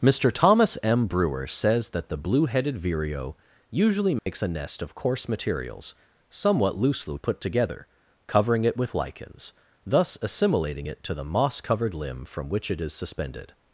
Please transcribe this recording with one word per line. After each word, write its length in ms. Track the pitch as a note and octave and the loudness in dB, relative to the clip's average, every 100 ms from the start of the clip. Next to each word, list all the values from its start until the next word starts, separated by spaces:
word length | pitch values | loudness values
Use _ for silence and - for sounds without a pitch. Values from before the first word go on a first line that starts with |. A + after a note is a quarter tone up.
Mister 280 | B2 - B2 | 6 6 2
Thomas 480 | - F3 A3 A3 - | 6 6 6 4 2
M. 240 | - A#2+ | 2 2
Brewer 400 | A2 F2+ E2 C2 | 2 2 2 0
says 440 | C2 - G#2+ A#2 A2+ | -6 0 2 2 0
that 200 | F2 - | -6 -4
the 80 | D2+ | -6
Blue 300 | D#2+ B2+ D#3 | 0 2 2
headed 280 | A#2 C#3 | 0 -2
Vireo 600 | A#2 F2 D#2+ D#2 C#2+ C2 - _ _ _ | -2 -2 -2 -2 -4 -6 -10 _ _ _
"usually 460 | A#2+ A3 G3+ G3 | 2 2 4 2
makes 260 | B2+ - - | 0 -2 -2
a 60 | F#2+ | -2
nest 340 | D#2+ C#2+ - | -2 -4 -6
of 140 | D#2 | -8
coarse 340 | - B2 B2+ - | -4 -2 -2 -4
materials 640 | A2 - D2+ B1 G1+ - - _ _ _ | -4 -2 -4 -4 -10 -12 -14 _ _ _
somewhat 480 | - G3+ F#3 F#2+ | -2 2 4 2
loosely 440 | F#2 B2+ - - C#2+ | 2 0 0 -6 -4
put 200 | - - | -4 -4
together, 460 | F#2 A#2+ A2 - - _ _ _ | -2 0 0 -4 -14 _ _ _
covering 380 | - G#2 A2 A2+ | 2 2 4 2
it 140 | A2+ A#2 | 2 0
with 180 | B2 | -2
lichens, 580 | F2 C2+ - - - - _ _ _ | -2 -4 -8 -16 -12 -12 _ _ _
thus 320 | - C#3+ F3 - | 2 2 2 -2
assimilating 640 | G#2+ - G#3 A#2 D2+ C#2+ D2 | -4 0 2 2 0 -4 -6
it 180 | - | -8
to 100 | - | -6
the 120 | D#2 C#2+ | -6 -2
moss 340 | F#2+ C#3 - | 0 0 -2
covered 340 | - A2 A2+ | -2 0 0
limb 300 | E2 C#2+ C2 | -2 -6 -8
from 240 | E2 - C#2+ | -10 -10 -4
which 240 | G2+ - | -4 -2
it 80 | D#2+ | -4
is 140 | D#2+ | -4
suspended." 580 | - F2 - C#2+ B1+ - _ _ | -6 -6 -6 -8 -8 -14 _ _